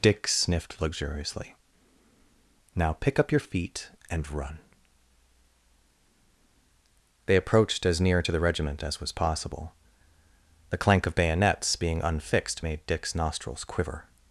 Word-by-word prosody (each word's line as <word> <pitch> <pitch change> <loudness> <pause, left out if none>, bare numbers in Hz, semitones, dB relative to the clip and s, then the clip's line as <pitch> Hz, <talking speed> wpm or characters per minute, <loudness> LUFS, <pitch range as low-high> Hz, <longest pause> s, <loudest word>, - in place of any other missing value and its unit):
Dick 105 -2 +5
sniffed 85 -1 +1
luxuriously. 75 -2 -5 1.2
"Now 80 -2 +1
pick 135 - -1
up 150 - +4
your 150 - +5
feet 90 -9 -6 0.2
and 80 -4 -4
run." 75 +1 -8 2.7
They - - +6
approached 110 +3 +4
as 90 -1 +3
near 90 -1 +4
to 85 - -1
the 85 - +1
regiment 75 -3 0
as - - -4
was - - -4
possible. 80 0 -3 1.0
The - - -2
clank 100 -2 +5
of 90 -2 -3
bayonets 90 +2 +3
being 85 -1 -2
unfixed 80 0 -1
made 80 -2 -6
Dick's - - -2
nostrils 80 -7 -4
quiver. - - -5
85 Hz, 125 wpm, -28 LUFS, 80-90 Hz, 2.7 s, They